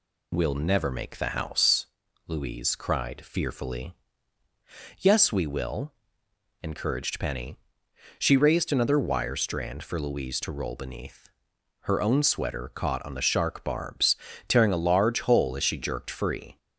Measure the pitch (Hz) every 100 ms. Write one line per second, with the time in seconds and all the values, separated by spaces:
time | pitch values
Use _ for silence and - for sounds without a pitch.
0 | _ _ _ 87 80 69 82 98 76 64
1 | 55 - 62 - - - - - - _
2 | _ _ - 80 65 57 57 - - 73
3 | 60 - - 95 67 - 65 62 71 -
4 | _ _ _ _ _ _ _ - - -
5 | 190 214 - 98 78 69 60 80 147 _
6 | _ _ _ _ _ _ 80 - 78 65
7 | - - 78 65 62 - _ _ _ _
8 | - - - 135 147 165 - 135 120 147
9 | 87 64 58 65 - 76 58 69 - 85
10 | 73 69 65 - - 71 62 62 65 60
11 | 65 - - _ _ _ _ _ - 98
12 | 107 135 143 - 64 60 65 - 78 65
13 | - 65 - 98 82 - - 127 - -
14 | - - - - - 123 110 87 85 90
15 | 110 117 - 117 67 67 - 73 - 62
16 | - - 95 58 - - _